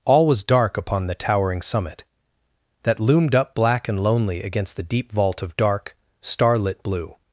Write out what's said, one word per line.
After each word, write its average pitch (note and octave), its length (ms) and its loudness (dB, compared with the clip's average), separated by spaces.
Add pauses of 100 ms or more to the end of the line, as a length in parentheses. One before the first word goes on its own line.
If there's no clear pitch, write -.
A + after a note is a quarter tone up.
All D3+ 200 6
was C#3 180 2
dark B2 340 2
upon F#2+ 300 -4
the F2+ 80 -4
towering F#2+ 460 0
summit, F#2 420 -4 (800)
that A2+ 160 0
loomed C#3 360 2
up C3+ 200 0
black A#2 320 0
and G2+ 120 -2
lonely G2+ 420 0
against G2 340 -4
the - 80 -8
deep A#2+ 280 -4
vault G2+ 300 0
of F2+ 140 -8
dark, G#2 400 -2 (260)
star A#2+ 360 0
lit G2 260 -4
blue. F2+ 320 -6 (180)